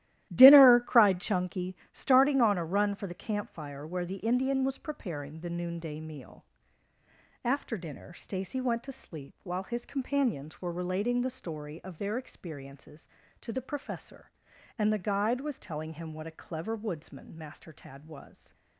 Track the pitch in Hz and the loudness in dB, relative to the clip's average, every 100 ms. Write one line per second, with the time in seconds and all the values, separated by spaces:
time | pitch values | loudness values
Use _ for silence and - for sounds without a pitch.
0 | _ _ _ 170 262 285 262 240 240 240 | _ _ _ 10 12 12 10 8 6 6
1 | 208 180 - 185 180 185 180 - - - | 6 2 0 -2 0 -4 -6 -8 -18 -12
2 | - 262 269 269 226 185 165 196 208 202 | 4 4 6 4 2 2 0 0 0 -2
3 | 185 175 - 208 202 - 147 143 156 180 | -6 -8 -4 -4 -4 -8 -8 -8 -6 -4
4 | 175 190 220 247 262 269 269 - - 294 | -4 -4 0 0 0 0 0 -2 -8 -6
5 | - 147 143 156 170 170 175 170 156 151 | -6 -6 -8 -8 -6 -4 -4 -6 -6 -8
6 | 160 151 98 - _ _ _ _ _ _ | -8 -10 -12 -18 _ _ _ _ _ _
7 | _ _ _ _ 240 277 - 202 156 127 | _ _ _ _ -2 -2 -2 -6 -6 -10
8 | 92 - - 190 190 262 247 233 - - | -12 -14 -6 -4 -4 -2 -2 -2 -4 -10
9 | - 160 139 _ 180 180 196 233 - - | -8 -10 -10 _ -6 -6 -4 -6 -4 -6
10 | - 277 262 143 151 - 175 170 180 185 | -2 2 2 0 -8 -6 -4 -2 -2 0
11 | 214 247 247 - - 151 147 151 196 160 | 0 0 -2 -4 -6 -6 -8 -8 -10 -6
12 | 202 233 - - 175 143 135 139 - 147 | -4 -4 -6 -10 -8 -8 -10 -12 -14 -14
13 | - _ _ _ - 214 - 294 - 175 | -16 _ _ _ -6 -6 -4 -6 -4 -8
14 | - - - _ _ - - - 214 214 | -8 -16 -20 _ _ -20 -16 -2 0 0
15 | 220 202 208 247 294 - - 151 160 151 | 0 0 0 0 -4 -8 -6 -6 -4 -8
16 | 165 156 156 - - 160 185 220 214 156 | -8 -8 -10 -12 -8 -6 -4 -4 -4 -6
17 | - 135 - 160 151 - - - 151 135 | -8 -14 -14 -12 -12 -12 -14 -16 -14 -14
18 | 156 143 - - - _ _ | -12 -14 -14 -18 -20 _ _